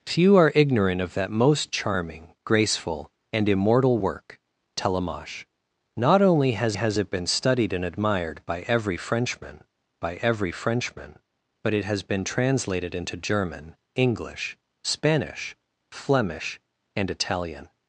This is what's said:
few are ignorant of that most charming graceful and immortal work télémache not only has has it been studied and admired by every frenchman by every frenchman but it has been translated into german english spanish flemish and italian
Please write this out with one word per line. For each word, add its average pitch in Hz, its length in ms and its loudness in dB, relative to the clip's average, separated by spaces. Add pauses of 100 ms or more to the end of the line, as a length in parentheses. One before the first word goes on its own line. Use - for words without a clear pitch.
few 185 300 6
are 160 200 8
ignorant 107 460 4
of 90 120 -4
that 98 180 -2
most 123 400 2
charming 82 640 -6 (100)
graceful 95 680 0 (200)
and 107 160 0
immortal 113 500 4
work 95 420 -4 (380)
télémache 90 680 -4 (520)
not 156 260 4
only 151 300 4
has 107 260 -2
has 104 260 -2
it 98 120 -2
been 90 160 -4
studied 123 460 0
and 90 120 -4
admired 87 640 -2
by 85 200 -6
every 107 300 0
frenchman - 640 -4 (380)
by 85 200 -4
every 107 300 0
frenchman - 680 -6 (460)
but 107 120 0
it 101 100 -2
has 101 180 -4
been 95 220 -2
translated 101 680 -2
into 87 220 -6
german 82 580 -4 (200)
english 107 640 -2 (260)
spanish - 760 -2 (340)
flemish - 720 -2 (340)
and 95 160 -2
italian 85 580 -6 (200)